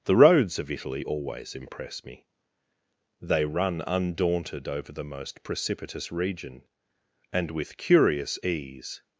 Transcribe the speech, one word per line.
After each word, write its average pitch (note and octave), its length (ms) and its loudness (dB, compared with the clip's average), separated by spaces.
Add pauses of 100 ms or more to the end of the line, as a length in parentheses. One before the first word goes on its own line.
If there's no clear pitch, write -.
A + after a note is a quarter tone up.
The F#2+ 100 4
roads C3+ 420 8
of D2 140 -6
Italy C#2 320 -6
always C#2 520 -6
impress C2 500 -12
me. B1+ 200 -16 (960)
They E2 220 2
run E2+ 420 0
undaunted F2 800 0
over D2 240 -6
the D2+ 120 -8
most C#2 400 -10
precipitous - 680 -6
region, E2+ 520 -4 (720)
and F2 180 0
with D#2+ 280 -6
curious E2+ 640 2
ease. C#2+ 580 -6 (180)